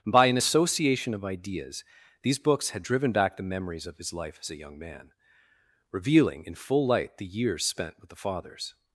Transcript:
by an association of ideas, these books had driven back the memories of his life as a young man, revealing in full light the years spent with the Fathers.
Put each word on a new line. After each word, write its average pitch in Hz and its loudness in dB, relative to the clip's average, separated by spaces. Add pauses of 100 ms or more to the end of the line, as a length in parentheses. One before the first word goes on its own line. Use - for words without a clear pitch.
by 127 8
an 127 4
association 139 2
of 98 -6
ideas, 92 -8 (400)
these 135 0
books - 2
had 90 -8
driven 131 0
back 98 2
the 98 -8
memories 92 -6
of 85 -14
his 82 -10
life 82 -8
as - -12
a 82 -8
young 73 -14
man, 73 -16 (800)
revealing 98 4
in 82 -12
full 139 0
light 117 0
the 101 -10
years 104 -2
spent - -6
with 95 -20
the - -18
Fathers. - -8 (180)